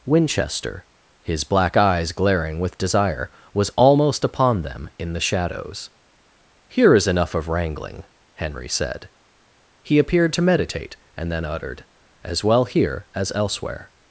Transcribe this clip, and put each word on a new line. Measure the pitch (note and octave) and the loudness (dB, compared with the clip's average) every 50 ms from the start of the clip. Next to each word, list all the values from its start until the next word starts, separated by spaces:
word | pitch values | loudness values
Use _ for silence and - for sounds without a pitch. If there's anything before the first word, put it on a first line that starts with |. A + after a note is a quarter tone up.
| _ | _
Winchester, | B2+ D3 E3 E3 C#3+ - - D2+ - - - - A1+ G1+ G1+ - _ _ _ _ _ _ _ | 2 2 2 4 2 0 -2 -2 -2 -6 -8 -8 -8 -10 -10 -16 _ _ _ _ _ _ _
his | _ - E2 D2+ - | _ -4 -4 -4 -2
black | - G2 F#2+ F#2 E2+ - | 0 2 2 2 4 4
eyes | A2 G#2 G2 F2+ E2+ E2 E2 | 4 4 4 2 0 -2 -4
glaring | - - F#2 G2 F#2+ F2 D#2+ D#2+ D#2 E2 | -2 0 2 2 2 2 0 -4 -4 -4
with | F2+ F2 - | -4 -4 -2
desire, | - F#2+ F#2 - G2+ G2+ F#2+ D#2 C2+ C2 - - - - - _ | -4 -4 0 2 0 0 0 -2 -4 -8 -10 -12 -20 -20 -6 _
was | G2+ G2+ - | -2 -2 0
almost | - - B2 C3+ C#3+ C#3+ D3 D3+ C3 - - | 2 4 6 6 6 6 4 0 0 -2 -4
upon | D3 - - C3 B2+ A#2 F#2 D2 | -4 0 0 2 2 2 0 -4
them | D2 C#2+ C2+ C#2 - _ | -6 -8 -10 -12 -12 _
in | - E2+ E2+ E2 | -10 -8 -6 -6
the | E2+ | -4
shadows. | - - G#2 F#2 F2 E2 - - - - - - - - _ _ _ _ _ _ _ _ _ _ _ _ _ _ _ | -4 -2 -2 -2 -2 -4 -6 -8 -12 -12 -14 -14 -16 -18 _ _ _ _ _ _ _ _ _ _ _ _ _ _ _
'Here | _ - B3+ B3+ G3 C3 | _ 0 6 6 8 8
is | G2+ F2 | 8 6
enough | G2 F2 F2+ E2+ - - | 4 2 2 0 0 -2
of | E2 D#2+ | -4 -2
wrangling,' | E2 D#2+ F2 E2+ D#2+ D2+ - G1+ G1+ G1+ - - _ _ _ _ _ _ | -2 -2 -2 -2 -2 -6 -8 -10 -12 -14 -16 -18 _ _ _ _ _ _
Henry | - F2 D#2+ D2 B1 B1 | -8 -8 -8 -8 -10 -10
said. | - - - E2+ B1 - - - - _ _ _ _ _ _ _ _ _ _ _ _ _ _ _ | -8 -4 -4 -4 -4 -6 -10 -12 -18 _ _ _ _ _ _ _ _ _ _ _ _ _ _ _
He | - D3+ D3 | 2 2 2
appeared | C#3+ - F3+ F3 E3+ D#3+ - | 2 2 2 2 2 2 0
to | - | 0
meditate, | F3 F3+ F3+ - E2+ - - D#2+ - - - _ _ _ _ | 2 2 2 2 0 -4 -6 -10 -10 -12 -18 _ _ _ _
and | - E2 E2+ | -8 -6 -4
then | E2+ D#2+ E2 | -4 -4 -4
uttered: | D#2 D#2+ D#2+ - C#2 B1+ - - _ _ _ _ _ _ _ - | -6 -6 -8 -8 -10 -12 -12 -16 _ _ _ _ _ _ _ -12
'As | - E2+ - - | -8 -8 -2 2
well | G#2 A2+ B2 B2+ | 4 4 4 2
here | - - F3 B2+ D2+ C2+ - - _ - | 2 0 0 0 0 -2 -8 -12 _ -6
as | - G2 - - | -6 -6 -4 -2
elsewhere.' | G#2 G#2+ G2+ - - - A1+ - - - - _ _ _ _ | -2 -2 -2 -4 -6 -8 -10 -10 -12 -16 -20 _ _ _ _